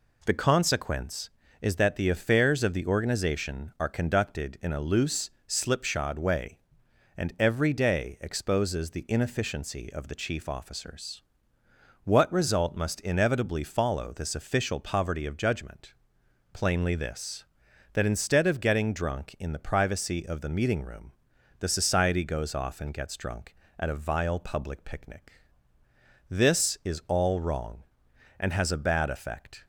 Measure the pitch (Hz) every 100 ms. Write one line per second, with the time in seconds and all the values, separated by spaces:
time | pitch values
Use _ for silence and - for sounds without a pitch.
0 | _ _ - 92 - 156 165 127 - 67
1 | 67 - - _ _ _ 107 90 101 -
2 | 92 87 - 113 127 143 113 90 87 101
3 | 117 117 90 73 - 67 73 - 80 -
4 | 85 98 101 - 69 - 85 73 76 104
5 | 143 - - _ _ - - 127 - -
6 | 71 73 87 80 62 - _ _ _ _
7 | _ - 87 - 110 117 151 123 123 85
8 | 62 69 78 - - 98 98 85 80 87
9 | - 113 120 120 110 76 69 69 57 76
10 | 65 69 - 80 - 67 - - - -
11 | - - _ _ _ _ _ _ _ _
12 | - 110 - 180 156 101 85 87 85 -
13 | 95 87 110 123 110 82 71 - 120 80
14 | 60 62 78 87 - 127 - 73 - 101
15 | 92 80 73 71 110 117 - - - _
16 | _ _ _ _ _ - 95 87 87 87
17 | 65 58 - - _ _ _ - - -
18 | 104 104 - 143 170 143 113 107 107 95
19 | 85 67 - - 87 76 - 101 98 98
20 | - 87 82 80 73 85 123 90 62 57
21 | - _ _ _ _ _ 92 - - 95
22 | 90 90 78 78 76 71 65 - 73 73
23 | 65 - 64 58 - _ _ - 80 73
24 | 78 78 85 87 - 76 67 69 - -
25 | - - - - _ _ _ _ _ _
26 | _ _ _ 90 127 165 - - 95 78
27 | - 90 92 92 82 69 57 60 - _
28 | _ _ - - 95 90 87 85 80 82
29 | 76 64 - 57 - -